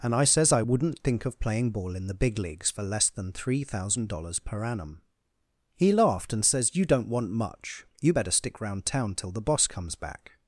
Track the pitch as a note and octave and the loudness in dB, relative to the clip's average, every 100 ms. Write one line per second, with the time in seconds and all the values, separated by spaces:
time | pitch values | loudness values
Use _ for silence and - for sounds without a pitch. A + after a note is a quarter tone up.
0 | A#2+ A#2 C#3+ - D#3 B2 A#2 B2+ E3 - | 2 4 4 6 6 4 4 2 2 0
1 | C#3 A#2 C3 - A#2 G#2+ A#2+ G#2 F#2 F#2 | -2 0 -2 -2 -2 0 0 -2 -4 -4
2 | F#2 F#2+ C3 G#2+ F2 D#2 - - G2+ G#2 | -6 0 0 0 -6 -4 -4 -4 -4 0
3 | - - F#2 - - C3+ C#3 G#2 F#2+ B2 | 0 -2 -8 -6 -2 -2 -2 -6 -2 -2
4 | G#2+ F2+ E2 E2+ - G#2+ A2+ A2+ D2+ D#2+ | -2 -6 -6 -8 -6 -6 -4 -6 -8 -14
5 | _ _ _ _ _ _ _ _ F#3+ G#3 | _ _ _ _ _ _ _ _ 4 6
6 | G#3+ F#2 - A2 G#2+ C3+ A#2+ F3 F#3 C3+ | 4 2 -2 0 2 2 0 0 4 2
7 | G#2 A#2+ G#2+ A2 G#2+ - - - - _ | 2 -2 -2 -2 -2 -6 -14 -14 -18 _
8 | D3 D#3 G#2 - B2 - G#2+ G2 - C3+ | 2 2 0 -2 -2 -6 -6 -4 -2 -2
9 | A2+ F#2 F#2+ G#2 A2 D3+ - - E2+ - | -2 -4 -6 -4 0 2 0 -2 -8 -8
10 | - - - _ | -10 -12 -20 _